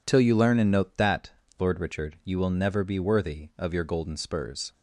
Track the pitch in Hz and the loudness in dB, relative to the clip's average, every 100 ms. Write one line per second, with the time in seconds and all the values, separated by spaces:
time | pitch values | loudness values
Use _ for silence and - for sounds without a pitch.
0 | - 135 120 113 113 120 107 98 95 - | 4 4 4 4 4 4 4 2 0 0
1 | 104 92 - _ _ _ 92 85 82 - | 0 0 -6 _ _ _ -2 0 -4 -6
2 | 78 - - 92 92 90 98 101 95 95 | -8 -10 -6 -2 0 0 0 -2 -2 -2
3 | 90 107 82 76 76 - 87 87 82 85 | 0 0 0 -8 -14 -8 -4 -2 -2 -4
4 | 80 76 - 82 60 69 - _ | -4 -8 -6 -6 -6 -10 -12 _